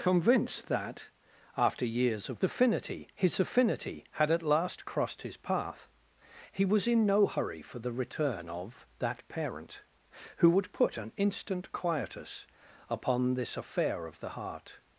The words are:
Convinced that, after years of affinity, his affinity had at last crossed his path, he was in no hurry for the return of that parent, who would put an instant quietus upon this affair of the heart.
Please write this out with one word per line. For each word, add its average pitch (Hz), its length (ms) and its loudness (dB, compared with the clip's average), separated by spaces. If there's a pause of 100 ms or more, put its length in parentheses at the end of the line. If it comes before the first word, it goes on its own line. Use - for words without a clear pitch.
Convinced 185 640 4
that, 113 440 -4 (440)
after 123 300 2
years 117 420 0
of 117 160 -2
affinity, 139 720 0
his - 240 2
affinity 151 720 0
had 151 180 2
at 165 120 2
last 160 420 0
crossed - 380 -2
his - 160 -8
path, 113 500 -4 (640)
he 196 140 2
was 190 200 2
in 233 200 4
no 202 200 6
hurry 85 360 -2
for - 180 -10
the 117 140 -4
return 117 560 -2
of 90 360 -8 (120)
that 123 320 -4
parent, 107 540 -8 (560)
who 170 100 8
would 185 240 2
put - 240 0
an 110 180 -8
instant - 560 -2
quietus 127 760 -4 (440)
upon 127 460 2
this 123 200 -4
affair 117 500 -2
of 80 140 -10
the - 120 -6
heart. 92 480 -10 (180)